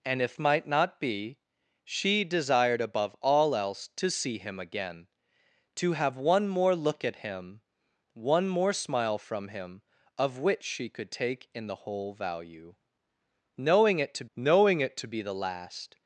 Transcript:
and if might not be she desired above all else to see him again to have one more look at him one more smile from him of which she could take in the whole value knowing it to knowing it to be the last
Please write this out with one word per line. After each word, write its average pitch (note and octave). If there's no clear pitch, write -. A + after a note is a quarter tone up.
and C3
if A#2+
might D3+
not D3+
be A2+
she G3+
desired B2+
above G#2
all D3
else G2+
to F#3
see A#2
him F#2+
again F2+
to F3
have C#3+
one F3+
more F#3
look D3+
at A#2
him F#2+
one D3+
more F#3+
smile A#2
from G2+
him F#2+
of C3
which E3+
she -
could -
take B2+
in A2+
the G2
whole G2+
value E2+
knowing F#3
it C#3+
to C3
knowing E3+
it C3
to -
be A2
the G2
last F#2